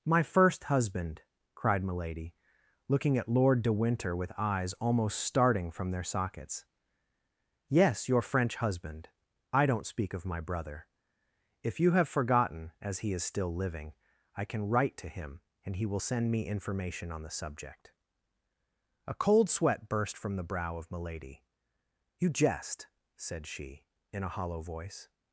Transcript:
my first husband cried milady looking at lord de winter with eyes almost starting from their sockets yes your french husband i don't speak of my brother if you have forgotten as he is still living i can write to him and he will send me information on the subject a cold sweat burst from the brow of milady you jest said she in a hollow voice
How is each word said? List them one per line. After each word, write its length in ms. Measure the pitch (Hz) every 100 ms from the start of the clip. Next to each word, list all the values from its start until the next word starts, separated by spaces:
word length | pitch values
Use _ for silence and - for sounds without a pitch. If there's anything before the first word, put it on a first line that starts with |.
my 180 | - 165
first 420 | 156 190 185 -
husband 560 | - 139 113 95 82 80 _ _ _
cried 300 | - 117 98
milady 500 | 95 90 82 80 82 _ _ _ _ _ -
looking 320 | 135 147 131
at 100 | 110
lord 320 | 120 131 127
de 100 | 113
winter 440 | 107 117 120 92
with 160 | 87 90
eyes 380 | - 107 95 90
almost 460 | - 117 120 110 -
starting 500 | - 135 127 104 87
from 220 | - 92
their 120 | 90
sockets 640 | 87 98 92 - 67 - _ _ _ _ _ _ _ _ _ _ _
yes 400 | 139 185 104 -
your 140 | 123
french 320 | - 135 120
husband 540 | - 110 87 82 78 - _ _ _ _
i 140 | 135 143
don't 180 | 113
speak 300 | - - 98
of 100 | 92
my 140 | 92 85
brother 480 | 80 87 76 78 - _ _ _ _ _ _ _
if 180 | 120 -
you 120 | 175
have 180 | 180 160
forgotten 640 | 147 120 123 117 80 82 _
as 180 | 101 95
he 140 | 110
is 100 | 90
still 300 | - - 90
living 400 | 85 95 80 78 - _ _ _
i 80 | -
can 260 | 101 110 101
write 280 | 120 135 -
to 120 | 85
him 320 | - 76 73 _ _
and 120 | -
he 100 | 92
will 140 | 107 98
send 340 | - 123 117
me 160 | 113 80
information 640 | 104 - 98 90 - 85
on 120 | 80
the 80 | 78
subject 600 | - 78 73 69 - - _ _ _ _ _ _ _ _ _ _ _
a 100 | -
cold 360 | - 196 214 202
sweat 380 | - 160 110 -
burst 280 | 107 101 -
from 200 | 107 98
the 120 | 85
brow 280 | 92 85 85
of 160 | 82
milady 500 | 87 85 80 67 - _ _ _ _ _ _ _ _
you 100 | 180
jest 580 | 139 143 78 - - - _ _ _
said 300 | - 82 78
she 400 | - 69 69 _ _ _
in 100 | 101
a 120 | 92
hollow 260 | 101 90 82
voice 480 | 82 80 87 - - _ _